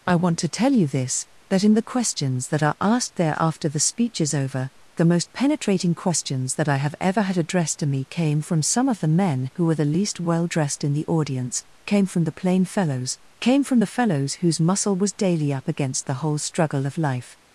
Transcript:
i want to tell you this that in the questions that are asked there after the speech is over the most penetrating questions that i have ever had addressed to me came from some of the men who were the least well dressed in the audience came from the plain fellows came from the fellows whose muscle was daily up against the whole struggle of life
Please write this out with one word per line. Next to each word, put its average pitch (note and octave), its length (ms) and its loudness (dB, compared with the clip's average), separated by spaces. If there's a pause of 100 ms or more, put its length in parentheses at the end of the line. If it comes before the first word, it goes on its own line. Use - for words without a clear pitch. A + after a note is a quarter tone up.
i F3+ 80 4
want E3+ 240 2
to E3 100 -4
tell C4 240 0
you G3+ 140 4
this C3 400 -4 (220)
that F#3+ 140 2
in G#3+ 120 6
the A3+ 80 2
questions C3+ 640 -2
that D3+ 160 0
are D3+ 180 2
asked A3 360 0
there D#3+ 220 0
after D#3+ 300 -2
the D3+ 100 -4
speech - 400 -2
is D3+ 140 0
over C3+ 380 -4 (240)
the E3+ 100 2
most E3+ 260 2
penetrating G#3 640 0
questions C3 640 -2
that D3+ 120 0
i C#3+ 100 2
have C#3+ 220 -2
ever F#3+ 220 2
had F#3 160 0
addressed E3+ 420 0
to D#3+ 80 -2
me C3+ 200 -2
came D3+ 340 0
from D#3 220 0
some B3+ 260 2
of A3+ 120 -2
the D#3+ 80 0
men D#3 500 2
who E3+ 80 2
were E3 80 2
the D3+ 100 0
least E3 340 0
well E3+ 280 0
dressed D#3+ 400 -2
in C#3+ 100 0
the D3+ 140 -2
audience C#3 580 -2 (200)
came G3+ 200 4
from E3+ 200 0
the F3+ 60 -2
plain F#3 320 0
fellows C#3 540 -2 (220)
came C4+ 240 4
from B3 160 2
the G#3+ 100 4
fellows D3+ 480 0
whose E3+ 240 0
muscle F#3+ 380 2
was G3 160 0
daily D#3+ 400 0
up C3 140 -4
against C#3+ 400 -4
the C3+ 80 -2
whole D3+ 240 -2
struggle C#3+ 460 -2
of C#3 120 -4
life C3+ 400 -4 (160)